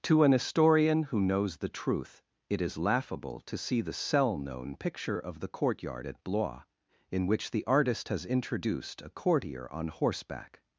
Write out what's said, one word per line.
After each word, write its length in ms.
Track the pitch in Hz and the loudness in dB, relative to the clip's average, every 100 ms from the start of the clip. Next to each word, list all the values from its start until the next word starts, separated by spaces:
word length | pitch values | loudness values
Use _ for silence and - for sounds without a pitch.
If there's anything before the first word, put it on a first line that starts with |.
To 200 | - 156 | 4 6
an 80 | 143 | 8
historian 720 | 131 - 170 160 156 156 156 | 6 4 4 6 6 4 2
who 160 | 151 113 | 0 2
knows 380 | 95 98 101 82 | 2 2 0 -2
the 120 | 98 | -6
truth, 520 | - - 90 - - _ _ _ | -4 -2 -2 -4 -16 _ _ _
it 100 | 98 | -2
is 180 | 90 82 | -2 0
laughable 640 | 92 120 - 80 67 60 | 0 0 -2 -8 -8 -10
to 160 | - 101 | -8 -8
see 240 | - 120 | -2 -2
the 120 | 87 | -2
cell 440 | - - 147 131 82 | -6 0 2 2 0
known 380 | 69 64 65 | -4 -6 -8
picture 440 | 69 175 - - 101 | -6 -8 -6 -4 -4
of 200 | 90 85 | -4 -8
the 80 | 95 | -10
courtyard 600 | - 139 107 76 62 67 | -2 -2 -2 -6 -6 -8
at 180 | 64 | -8
Blois, 400 | 92 107 90 62 - _ _ _ _ | -4 -2 -2 -6 -18 _ _ _ _
in 140 | 95 92 | -2 2
which 260 | 107 - | 0 0
the 140 | 110 - | -4 2
artist 420 | 139 127 113 - | 2 2 -2 -4
has 160 | 95 90 | -4 0
introduced 760 | 127 - 110 107 76 - - | -2 -2 -4 -2 -2 -6 -14
a 80 | - | -14
courtier 580 | - 180 156 85 64 64 | -4 0 2 0 -8 -8
on 180 | 78 80 | -4 -6
horseback! 720 | - 135 - - 62 - - _ | 0 0 0 -8 -10 -10 -20 _